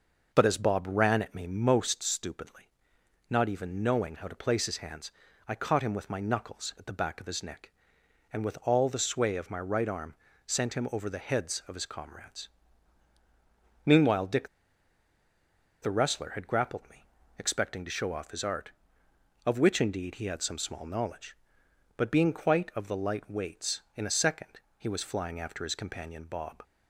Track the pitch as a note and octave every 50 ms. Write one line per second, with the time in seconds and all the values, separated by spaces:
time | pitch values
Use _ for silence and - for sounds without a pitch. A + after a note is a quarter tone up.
0 | _ _ _ _ _ _ _ - A#2 A2 G2 - G2+ A2 G2 F#2+ F2+ F#2+ F#2+ G#2
1 | A2 G#2+ A2 A2 G#2+ - - F#2+ F2 F2+ F#2 G#2 A#2 B2 C3 A#2 - - - _
2 | - - - - - F2+ D#2 - - - - - - _ _ _ _ _ _ _
3 | _ _ _ _ _ _ A#2+ A#2 A#2 A2 G2+ F2+ F#2 F2 F2+ F#2+ G#2+ A#2+ B2+ B2
4 | F#2+ D#2 D#2+ - - F2 D#2+ _ - B2 A#2+ A2 - - - - - D#2+ D#2 D#2
5 | - - _ _ _ _ _ _ _ - A2+ - - - D#3+ C#3 C3 A#2 G2+ G2
6 | - - G2 F#2+ G2 G#2+ A#2+ A2 - - - - - - - - - - F#2+ -
7 | F#2+ D#2+ - - - F#2 F2 - - E2 D2 - - - _ _ _ _ _ _
8 | _ _ _ _ _ _ - A2 A2 G#2 - - - A#2+ A#2+ B2 C3 C3 B2+ B2
9 | - - - B2+ A#2+ G#2+ F#2+ F2+ F2 - F#2 F2+ F2+ F#2 G#2 A2 A#2 A2 G2 E2+
10 | D#2 D#2+ - _ _ _ _ _ _ - - - B2 A#2+ - C3 A#2+ A#2+ - G#2+
11 | G#2 G#2 F#2 F#2 - - C3+ A#2 F2 E2+ - - - - F#2 F2+ - - - -
12 | D2+ D2 - - - - _ - - - _ _ _ _ _ _ _ _ _ _
13 | _ _ _ _ _ _ _ _ _ _ _ _ _ _ _ _ _ D3+ D3 D#3+
14 | D3+ A#2+ G#2+ F#2+ F#2+ F#2+ G2+ B2+ - - _ _ _ _ _ _ _ _ _ _
15 | _ _ _ _ _ _ _ _ _ _ _ _ _ _ _ _ - A2 G2 G#2+
16 | C3 C#3+ - - - - - G#2 F#2 - - A2+ B2 - - - - - - -
17 | - _ _ _ - _ _ - - - - - G2+ - - F#2+ F2+ - - -
18 | A2+ F#2 E2 D#2 D#2 - - F2 - G2+ F#2+ D#2 - - _ _ _ _ _ _
19 | _ _ _ _ _ _ _ _ _ A#2+ A#2+ A#2+ C#3+ F#3 - - A#2+ G#2+ F#2 F#2+
20 | F2+ F2+ - - A2 G2 F2 E2 - - F2 E2 - - - D2+ D#2+ E2 F2+ A2
21 | A#2+ F#2 - - - - - _ _ _ _ _ _ _ _ _ _ _ _ -
22 | A#2 A2+ - D3+ E3 E3 D#3 - - D#3+ D#3 E3 F3 - - A2+ G2+ G2+ G#2 F#2+
23 | G2 G2 G#2 G#2 - - G#2 G#2 F#2+ E2 F2+ _ - - - - _ _ _ -
24 | G#2+ G2+ - - - D#3+ D#3 - - _ - - _ _ _ _ - A2+ G2 F#2
25 | - - - G2+ F2 E2+ E2 E2+ E2 D#2+ - - E2+ D#2 - - G#2+ F2+ - F2
26 | E2 E2 E2 D#2+ E2 D#2+ - E2+ D#2 D#2 - - - _ _ _ _